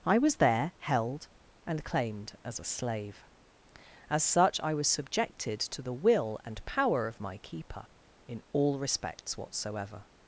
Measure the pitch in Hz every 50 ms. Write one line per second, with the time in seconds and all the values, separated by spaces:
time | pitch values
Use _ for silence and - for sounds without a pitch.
0 | - 170 196 233 277 311 - - 156 123 113 113 135 170 - - - - 143 117
1 | 113 120 135 147 - - - - - - - - - - 160 151 - - - 147
2 | 120 113 107 104 104 - - - _ 117 110 - 110 - - - 131 120 113 107
3 | 104 104 101 - - - - - - - - - _ - - - - - - -
4 | - - 147 151 - - - 175 180 185 - - - 156 156 147 147 - - -
5 | 143 - - 175 165 - - - - 127 107 107 - - - - 131 127 123 131
6 | 165 220 240 180 117 110 107 - - 117 110 - - - - 269 277 262 165 123
7 | 110 113 117 - 104 95 95 104 - - - 165 160 - - 101 - - - -
8 | - - - - - - 120 107 - _ - 147 143 143 139 135 139 139 - -
9 | - 82 - - - - - - 107 - - - - 107 107 101 98 104 107 101
10 | 101 - - - -